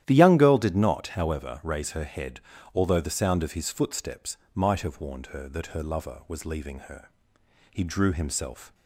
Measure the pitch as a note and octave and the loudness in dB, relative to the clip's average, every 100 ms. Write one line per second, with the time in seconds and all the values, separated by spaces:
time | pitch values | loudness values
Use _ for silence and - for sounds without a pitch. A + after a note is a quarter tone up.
0 | - C3+ F3+ E3+ C#3+ C#3 G#2+ F2+ G#2 C#2 | 6 8 8 10 8 6 4 2 2 0
1 | - - E2 D2 C2+ B1 E2 D2+ D2 E2 | -6 -4 -2 -4 -8 -10 -6 -6 -6 -8
2 | D2 - C2+ B1+ - - - - F2+ F2 | -8 -8 -10 -12 -20 -20 -6 -2 2 2
3 | E2+ - G2 F2+ D#2+ E2+ - - D3 - | 0 -2 0 0 -2 -6 -8 -4 -4 -4
4 | - - - - _ - F#2+ F#2+ E2+ - | -10 -12 -14 -14 _ -2 0 0 -4 -8
5 | D2 C2+ C2 C#2 C#2 D2 - E2 D#2 D#2 | -10 -10 -12 -12 -8 -10 -8 -8 -4 -6
6 | C#2+ A#1 - E2 E2 D#2 D2 C2+ - D2+ | -6 -16 -12 -12 -8 -8 -8 -12 -14 -18
7 | - _ _ _ _ _ _ - E2+ F#2 | -20 _ _ _ _ _ _ -6 -6 0
8 | G2 E2+ D2 - C2+ - - _ | 0 2 -4 -4 -8 -12 -20 _